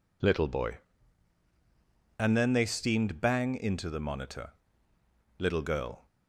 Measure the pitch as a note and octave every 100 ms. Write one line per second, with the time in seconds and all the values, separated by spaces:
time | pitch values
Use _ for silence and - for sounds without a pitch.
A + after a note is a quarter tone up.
0 | _ _ G2+ F2+ D#2 C2+ A#1 B1 _ _
1 | _ _ _ _ _ _ _ _ _ _
2 | _ - A2 A2+ A#2+ B2 A2+ - A#2+ A2
3 | A2 D#2 A#2 B2 B2+ B2+ A2 F#2 F2+ D#2
4 | D2 C#2 C2+ C2+ A1+ _ _ _ _ _
5 | _ _ _ _ F#2 D#2+ D2 D2+ B1 A#1+
6 | _ _